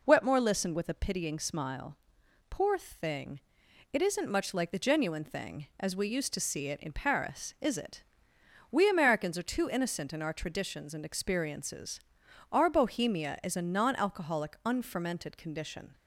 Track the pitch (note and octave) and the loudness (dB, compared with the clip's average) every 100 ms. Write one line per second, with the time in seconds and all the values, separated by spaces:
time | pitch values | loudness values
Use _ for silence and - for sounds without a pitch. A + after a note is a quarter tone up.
0 | - D4+ B3 C4 A#3 F#3+ F3+ D#3+ E3 E3 | 10 8 8 4 4 2 0 -2 -4 -4
1 | - F#3+ D#3+ D#3 - E3 C3 C3 D3 D3 | -2 -2 -2 -4 -4 -2 -4 -6 -10 -16
2 | _ _ _ _ _ - G4+ F#4+ - - | _ _ _ _ _ -2 2 0 -4 -6
3 | D#3+ C#3+ C3+ C#3 _ _ _ - _ C#4 | -4 -4 -6 -12 _ _ _ -20 _ 0
4 | F#4+ G#4 E4+ G3+ - F#3 E3+ F#3+ B3+ D#4 | 2 0 0 0 0 -2 -2 0 4 4
5 | G3+ D#3 D3+ C#3+ G#2+ G#2+ D3 - G3 F#3 | 4 -2 -6 -8 -8 -10 -12 -4 -4 -2
6 | G#3 B3 C4+ - - D3+ C#3+ C#3+ D#3 - | -2 -2 -2 -4 -4 -2 -4 -4 -6 -2
7 | C#4+ A3 - - - - D4+ F#3 - - | 0 0 -2 -8 -14 -4 -2 -2 -8 -16
8 | _ _ _ _ _ - - C4+ G4+ F#4 | _ _ _ _ _ -20 -2 4 6 6
9 | C4+ G#3+ F3+ E3+ - - E4+ B3 C4 - | 4 4 0 -4 -4 -2 0 0 0 -2
10 | C#3 D#3 D#3 - F3+ F3 F3+ D3+ D3 D#3 | -6 -4 -4 -4 -4 -4 -6 -8 -10 -10
11 | D3+ - - F3+ D#3 D3 - - - - | -8 -6 -2 0 0 -4 -8 -8 -10 -12
12 | _ _ - - - B3 E4+ D#4 A#3 - | _ _ -20 -20 0 4 6 6 4 2
13 | A#3+ F3+ D3 - F3+ F3+ F3 F#3+ B3 - | 0 0 -2 -4 -4 -2 0 2 2 2
14 | G3+ - D#3 D#3+ D3+ - A3+ B3+ A#3 F3+ | -2 -2 -4 -2 -4 -4 -2 -2 -2 -4
15 | E3+ F3 - - E3 D3+ D3+ - - C3 | -4 -4 -8 -10 -8 -8 -8 -10 -16 -20